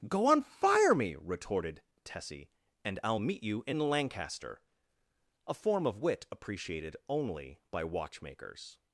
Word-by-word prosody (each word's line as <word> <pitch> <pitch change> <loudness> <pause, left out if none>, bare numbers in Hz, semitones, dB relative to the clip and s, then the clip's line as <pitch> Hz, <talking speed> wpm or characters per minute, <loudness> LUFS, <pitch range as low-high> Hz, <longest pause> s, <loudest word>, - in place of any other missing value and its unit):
"Go 200 +7 +3
on 305 0 +9
fire 390 +7 +6
me," 95 - 0
retorted - - -4 0.2
Tessie, 70 -1 -11 0.3
"and 100 -3 -3
I'll 110 +1 +1
meet 120 - -2
you 105 +2 -2
in 155 +3 -1
Lancaster" 145 -3 -1 0.9
a - - -3
form 200 -5 +1
of 105 - 0
wit - - 0
appreciated 80 0 -7
only 120 - -4
by 80 - -3
watchmakers. 80 - -9
125 Hz, 135 wpm, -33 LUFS, -, 0.9 s, on